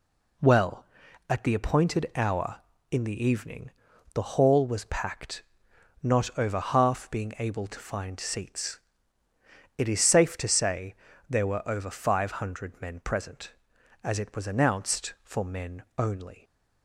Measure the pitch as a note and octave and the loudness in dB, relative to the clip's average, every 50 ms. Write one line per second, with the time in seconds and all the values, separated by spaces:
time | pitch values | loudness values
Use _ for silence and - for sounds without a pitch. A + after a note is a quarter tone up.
0 | _ _ _ _ _ _ _ _ - C3 B2 A2+ G2 F2+ - - - _ _ - | _ _ _ _ _ _ _ _ 6 8 8 8 6 2 -4 -12 -18 _ _ -20
1 | - - - - _ - B2+ - - B2+ A2+ G2+ - - - D3 E3 E3+ - E3+ | -20 -20 -20 -20 _ -2 -2 0 2 0 0 0 0 2 4 4 4 4 2 -2
2 | D#3 - _ B2+ A2+ G#2 F#2+ F2+ - - - - _ _ _ _ _ _ - B2+ | -2 -2 _ 0 0 2 0 0 -2 -4 -8 -12 _ _ _ _ _ _ -2 -2
3 | A#2 A2 G#2 F#2 A#2+ B2 B2 G#2 - - - - - C3 _ _ _ _ _ _ | -2 -2 -4 0 2 2 2 0 -2 -10 -14 -14 -14 -16 _ _ _ _ _ _
4 | _ - _ A#2 - - - - C3+ C3+ C#3 C#3+ C#3 B2 A#2+ G#2 - _ - - | _ -6 _ -4 -4 -2 2 4 6 6 6 6 4 2 -2 -6 -4 _ -6 -4
5 | - F#2 - - - - - - _ _ _ _ _ _ _ _ _ _ _ - | -4 -6 -8 -12 -12 -14 -14 -14 _ _ _ _ _ _ _ _ _ _ _ -6
6 | - B2 B2 B2 A#2 - - - A#2 G#2+ G2+ F#2+ - - - C3 B2+ B2+ B2+ - | 0 2 2 2 2 0 -2 -2 -2 0 0 -2 -4 2 4 4 4 4 2 -2
7 | - - - A2+ G#2+ G#2+ - - A#2 A2+ G#2 G#2+ G2+ G2 - - - - - G2+ | -6 -6 -6 -6 -6 -6 -6 -4 -6 -4 -4 -4 -8 -8 -10 -14 -12 -8 -8 -6
8 | F#2+ F#2+ F#2 - - - - A2 F#2 - _ - - - - - _ _ _ _ | -6 -8 -8 -8 -8 -6 -6 -6 -8 -10 _ -8 -8 -8 -10 -12 _ _ _ _
9 | _ _ _ _ _ _ _ _ _ _ - - _ _ _ - B2+ A2 A2 G2 | _ _ _ _ _ _ _ _ _ _ -20 -20 _ _ _ -4 -2 0 2 2
10 | - - - E3+ E3+ D#3+ - - - G#2+ - - - G2 F2+ F2 F#2 G2 - _ | 4 6 8 8 6 6 0 -6 -2 0 0 2 2 0 -2 -2 -8 -12 -14 _
11 | _ - - - _ _ C3 A2 G2+ G2 G2 G2+ - - A2 G#2 G2 F#2+ - - | _ -20 -20 -20 _ _ 0 2 2 2 0 -2 -2 -4 -4 -4 -4 -8 -10 -2
12 | - - G#2 F#2+ G2 G2 - - A2 G2 F2+ - G2+ F#2 - _ - F2 E2+ F2 | 2 2 2 2 2 -2 -4 -6 -6 -6 -6 -8 -10 -12 -12 _ -12 -10 -10 -10
13 | _ - A#2 G2+ - - - _ - - _ _ _ _ _ _ _ _ - _ | _ -4 -4 -4 -4 -6 -16 _ -18 -20 _ _ _ _ _ _ _ _ -20 _
14 | - - G#2+ G#2 G#2 - - A2 G2 G2+ G2 A#2 D3 C3 G2 G2 G2+ - - - | -4 -4 -2 -2 -4 -6 -6 -8 -6 -4 0 2 4 2 2 0 -2 -4 -4 -4
15 | - - - _ _ _ - A#2 G2 F2+ F#2 F#2 F2+ F2 F2+ F2 - _ _ - | -6 -12 -14 _ _ _ -4 -4 -4 -4 -6 -8 -8 -8 -10 -14 -16 _ _ -2
16 | A#2 A2 G2+ F#2 F2+ E2+ - - _ _ _ _ _ _ _ _ | -2 -2 -2 -4 -8 -14 -18 -20 _ _ _ _ _ _ _ _